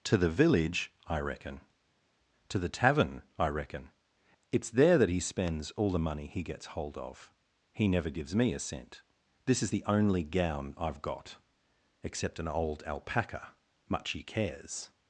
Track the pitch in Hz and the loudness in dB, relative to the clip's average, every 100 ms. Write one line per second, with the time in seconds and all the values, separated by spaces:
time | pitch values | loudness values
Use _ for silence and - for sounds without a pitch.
0 | - 107 87 85 165 104 80 - - _ | 4 4 4 4 4 6 2 -2 -6 _
1 | - 80 71 65 - 69 _ _ _ _ | -4 -2 -2 -6 -10 -12 _ _ _ _
2 | _ _ _ _ _ 101 87 - 120 147 | _ _ _ _ _ -4 -2 2 4 4
3 | 80 65 - - 80 76 - 71 73 _ | 2 -2 -14 0 0 0 -4 -10 -12 _
4 | _ _ _ _ _ 120 - 113 160 170 | _ _ _ _ _ -2 0 4 6 8
5 | 95 90 - - 87 80 76 - 104 87 | 6 4 -2 -2 -2 -2 -6 0 2 2
6 | 80 73 76 98 80 76 - - 73 69 | 0 -2 -6 -6 -6 -10 -8 -8 -8 -8
7 | 64 65 - _ _ _ _ - 107 90 | -12 -12 -20 _ _ _ _ 0 4 4
8 | 78 73 71 98 123 71 - 65 62 - | 2 -6 -2 0 0 -2 -6 -10 -12 -20
9 | _ _ _ _ - 123 104 104 - 104 | _ _ _ _ 0 0 2 -2 2 4
10 | 104 92 78 90 85 73 69 69 80 71 | 4 2 0 0 0 -2 -6 -6 -6 -4
11 | 76 - - - _ _ _ _ _ _ | -8 -8 -12 -20 _ _ _ _ _ _
12 | 92 - 90 - 80 78 80 76 - 73 | -10 -6 -6 -4 -4 -2 -2 -4 -8 -8
13 | - 120 107 - - _ _ _ _ - | -4 -4 -4 -10 -14 _ _ _ _ -6
14 | - 78 - - 98 - - - - _ | -4 -10 -6 -4 -4 -6 -12 -14 -14 _